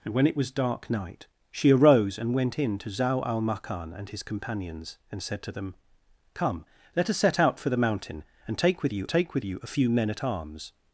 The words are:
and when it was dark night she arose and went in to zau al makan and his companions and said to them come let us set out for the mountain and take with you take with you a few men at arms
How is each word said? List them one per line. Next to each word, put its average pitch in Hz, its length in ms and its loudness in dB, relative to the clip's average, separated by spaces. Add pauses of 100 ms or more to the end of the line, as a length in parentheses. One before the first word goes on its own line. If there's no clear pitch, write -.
and 110 100 -6
when 131 140 6
it 160 100 2
was 131 140 -2
dark 123 380 -2
night 98 380 -6 (240)
she - 200 4
arose 127 460 8
and 117 160 -2
went 127 240 -2
in 117 220 -2
to 107 100 -8
zau 127 360 -2
al 113 160 -2
makan 95 520 -4
and 101 160 -10
his - 140 -10
companions 92 720 -8 (140)
and 101 100 -8
said - 220 -8
to - 80 -10
them 95 240 -8 (580)
come 131 320 -4 (300)
let 175 140 0
us 208 80 -2
set 185 220 2
out 156 200 2
for - 100 -2
the 123 80 0
mountain 107 460 -2 (240)
and 110 100 -4
take 180 240 2
with 131 120 -2
you 98 160 -4
take 170 240 0
with 127 120 -2
you 95 180 -6
a - 100 -14
few 131 160 2
men 117 220 2
at 107 140 -6
arms 78 480 -6 (220)